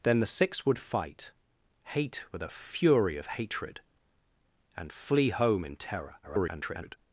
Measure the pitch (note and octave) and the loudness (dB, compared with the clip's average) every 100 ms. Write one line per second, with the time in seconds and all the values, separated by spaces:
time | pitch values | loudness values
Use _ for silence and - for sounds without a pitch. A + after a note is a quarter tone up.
0 | B2 A#2 A2 - F#3 - - A#2 - G#2+ | 6 4 4 2 2 2 0 0 0 -4
1 | D2+ - - _ _ _ _ _ - D3 | -4 -10 -16 _ _ _ _ _ -6 -4
2 | D3 - - E2+ E2 - - - E3+ C3 | -4 -8 -12 -10 -10 -12 -12 2 6 6
3 | F#2+ D2 - - A2 - - - _ _ | 6 0 -8 -8 -6 -6 -8 -14 _ _
4 | _ _ _ _ _ _ _ - D#2+ - | _ _ _ _ _ _ _ -14 -14 -14
5 | - C#3+ C3+ - A#2+ G2+ D2+ C#2+ - F#2+ | 0 4 4 4 2 2 -2 -10 -8 -6
6 | D2 - - G#2 E2+ E2 - - F#2+ - | -8 -16 -2 0 0 -2 -6 -8 -10 -16
7 | _ | _